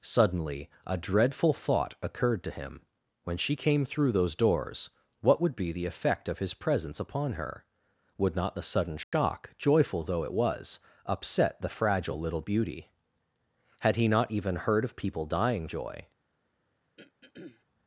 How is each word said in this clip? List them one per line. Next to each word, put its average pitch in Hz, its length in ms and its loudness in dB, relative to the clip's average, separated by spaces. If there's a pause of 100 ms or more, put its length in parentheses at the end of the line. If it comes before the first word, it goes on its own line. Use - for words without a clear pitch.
Suddenly 82 680 2 (160)
a 92 120 -2
dreadful 113 560 4
thought 104 480 0
occurred 120 420 -2
to 80 80 -6
him. 71 300 -10 (420)
When 87 140 -4
she 143 180 0
came 147 300 2
through 143 260 0
those 90 240 2
doors, 80 540 2 (320)
what 123 180 6
would 160 160 0
be 87 160 -2
the 87 140 -4
effect - 420 -2
of 85 120 -4
his 95 160 -4
presence 85 440 -2
upon 139 340 -4
her? - 320 -8 (520)
Would 95 180 2
not 90 200 0
the 95 80 -6
sudden 85 340 0
shock, - 600 -2
joyful 139 460 2
though 85 220 -2
it 62 80 -6
was, - 460 -2 (260)
upset - 560 0
the 90 80 -4
fragile 95 500 0
little 82 220 -2
beauty? 90 480 -2 (920)
Had 110 140 4
he 113 120 4
not 110 240 4
even 95 260 -2
heard 107 260 2
of - 120 -8
people 85 300 -4
dying 85 420 0
joy? 55 400 -8 (1800)